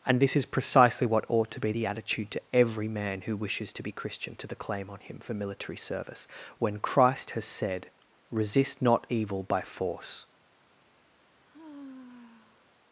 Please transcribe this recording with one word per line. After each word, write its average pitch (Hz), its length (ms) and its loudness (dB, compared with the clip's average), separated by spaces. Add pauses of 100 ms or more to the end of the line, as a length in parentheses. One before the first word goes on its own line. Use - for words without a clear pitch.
And 127 140 4
this 135 160 6
is 135 100 2
precisely 127 600 4
what 110 220 2
ought 113 240 2
to - 80 -8
be 110 120 0
the 110 160 -2
attitude 104 460 -4
to - 100 -4 (120)
every 113 340 2
man 104 340 -4
who 110 140 -2
wishes 101 380 -4
to - 100 -10
be 107 80 -6
Christian - 460 -8
to - 100 -8
the 117 80 -8
claim 98 340 -6
on 101 100 -14
him - 200 -14
for - 140 -8
military 101 440 -6
service, - 480 -6 (320)
when 104 220 0
Christ - 520 4
has 110 120 -4
said, 95 460 0 (420)
"Resist 113 500 2
not 120 280 4
evil 101 340 -2
by 98 180 0
force." - 680 -6 (2750)